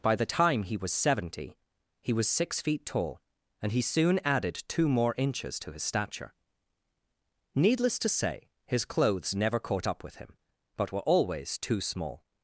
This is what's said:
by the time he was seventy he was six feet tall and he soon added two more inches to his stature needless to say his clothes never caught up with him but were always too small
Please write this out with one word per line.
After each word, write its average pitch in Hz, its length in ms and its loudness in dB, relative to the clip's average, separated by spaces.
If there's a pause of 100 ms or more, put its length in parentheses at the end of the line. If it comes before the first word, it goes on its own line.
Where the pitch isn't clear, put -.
by 110 140 4
the 110 100 0
time 156 380 2
he 95 140 -2
was 92 140 -4
seventy 92 640 0 (440)
he 120 120 0
was 110 140 2
six - 340 -2
feet 151 240 -2
tall 80 360 -2 (400)
and 107 100 -2
he 123 100 2
soon 170 440 2
added 131 420 0
two 165 220 2
more 117 280 4
inches 131 420 -2
to - 120 -8
his 78 120 -8
stature - 500 -4 (1200)
needless 233 460 2
to 220 100 -2
say - 400 -4 (160)
his 123 200 -2
clothes 101 500 0
never 110 240 0
caught 98 280 -2
up 95 180 -2
with - 120 -14
him - 200 -16 (400)
but 101 160 -2
were 98 80 -4
always 92 580 0
too 107 220 -2
small 80 440 -6 (200)